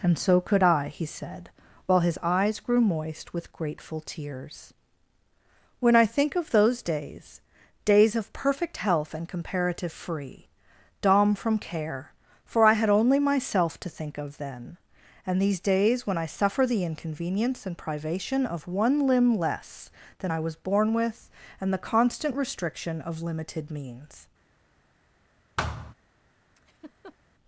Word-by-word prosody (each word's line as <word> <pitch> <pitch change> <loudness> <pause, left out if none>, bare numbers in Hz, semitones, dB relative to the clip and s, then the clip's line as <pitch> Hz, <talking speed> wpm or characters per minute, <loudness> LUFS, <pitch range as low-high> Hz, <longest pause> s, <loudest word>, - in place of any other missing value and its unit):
"And 175 -2 +4
so 180 -2 +4
could 195 +1 +2
I!" 165 -5 +5
he 165 +2 -6
said, 150 - -10 0.3
while 185 -1 +5
his 170 -1 +1
eyes 195 +5 +2
grew 245 0 +2
moist 160 -7 -2
with 170 -1 -7
grateful 155 0 -7
tears." 145 -2 -10 1.1
When 240 -1 +5
I 230 -1 +8
think 285 - 0
of 350 -3 -1
those 230 +3 +4
days, 150 -4 -6 0.5
days 210 +1 +6
of 225 -3 -3
perfect 280 +5 -2
health 165 -7 0
and 165 +2 -7
comparative 180 -1 -3
free? 145 -6 -9 0.5
dom 205 +1 +5
from 220 +2 0
care, 155 -7 -7 0.3
for 225 -1 +4
I 215 - +9
had 220 -1 +1
only 230 +7 +5
myself 270 - +1
to 180 - -6
think 155 -2 -9
of 145 0 -8
then, 140 +2 -10 0.5
and 185 0 0
these 195 -1 +1
days 205 +6 +2
when 195 -3 0
I 165 - -2
suffer 200 - +1
the 235 -7 0
inconvenience 175 - -3
"and 175 -2 -6
privation 170 - -3
of 170 -6 -8
one 235 +11 +2
limb 245 -3 +4
less, 165 -4 -5 0.3
than 185 -4 -3
I 165 - -1
was 160 0 -4
born 210 +6 +1
with, 230 -1 -2 0.3
and 190 0 -1
the 190 - -3
constant 245 +5 +1
restriction 170 - -4
of 165 -1 -7
limited 160 -2 -6
means. 140 -2 -12
185 Hz, 140 wpm, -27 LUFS, 160-225 Hz, 1.1 s, I